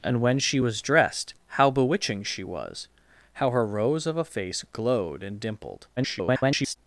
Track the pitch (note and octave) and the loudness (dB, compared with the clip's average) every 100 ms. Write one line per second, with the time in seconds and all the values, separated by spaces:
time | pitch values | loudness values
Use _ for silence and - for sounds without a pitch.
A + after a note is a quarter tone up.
0 | - B2 A#2+ C3+ - C#3 B2 G#2+ - D#3 | 0 2 4 2 2 2 0 -2 2 4
1 | A2 - - - _ - C#3 C3 C3 F#3+ | 4 0 -10 -14 _ 4 4 4 2 0
2 | - G2+ G#2 - F#2+ E2+ G1+ - - _ | -2 -4 -6 -8 -8 -8 -8 -12 -16 _
3 | _ - _ - C3+ B2 A2 G#2 A2+ D#3 | _ -20 _ -2 2 2 2 2 0 0
4 | D#3+ D#3+ D#3+ - F#2 - - - A#2 B2 | -2 -4 -4 -4 -6 -8 -8 -4 0 2
5 | F2 C#2 G2 G#2 A2+ G#2+ B1+ G1+ - - | 0 -6 -8 -6 -6 -6 -12 -14 -10 -4
6 | F3 - A#2 B2+ C3+ - - - | -4 -2 0 2 2 0 -2 -6